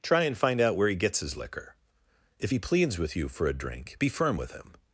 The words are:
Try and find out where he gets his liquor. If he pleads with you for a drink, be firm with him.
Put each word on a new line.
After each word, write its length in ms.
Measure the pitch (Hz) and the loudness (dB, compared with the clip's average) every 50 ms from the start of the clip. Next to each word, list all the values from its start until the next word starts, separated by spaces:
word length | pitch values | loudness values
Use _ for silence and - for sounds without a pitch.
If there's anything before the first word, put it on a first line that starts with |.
Try 220 | - - 170 165 170 | 4 4 4 4 4
and 140 | 151 123 | 2 0
find 220 | - - 131 127 120 | 2 2 2 4 4
out 160 | 117 113 92 | 4 4 4
where 140 | 92 101 104 | 4 2 2
he 60 | 98 | 4
gets 240 | 90 104 101 - - | 2 0 0 0 -2
his 180 | - 69 65 | -4 -4 -8
liquor. 380 | 62 58 57 - - - - - _ _ _ _ _ _ _ _ _ _ _ _ _ | -8 -10 -10 -10 -12 -12 -14 -20 _ _ _ _ _ _ _ _ _ _ _ _ _
If 120 | - 101 | -2 -2
he 100 | 131 123 | -2 -2
pleads 400 | - - 175 180 175 147 98 85 | 0 2 2 2 4 2 2 -2
with 180 | 82 76 - | -4 -2 -2
you 120 | 82 73 65 | -4 -4 -4
for 180 | - - 82 | -2 0 0
a 60 | 71 | 0
drink, 440 | 69 65 67 64 60 60 64 - - - | 0 -2 -6 -8 -8 -10 -14 -16 -4 -2
be 100 | - 135 | -2 -2
firm 280 | - - 165 151 113 | 0 0 0 0 0
with 180 | 78 64 - | -2 -4 -8
him. 220 | - - - - - _ _ _ | -10 -16 -18 -20 -20 _ _ _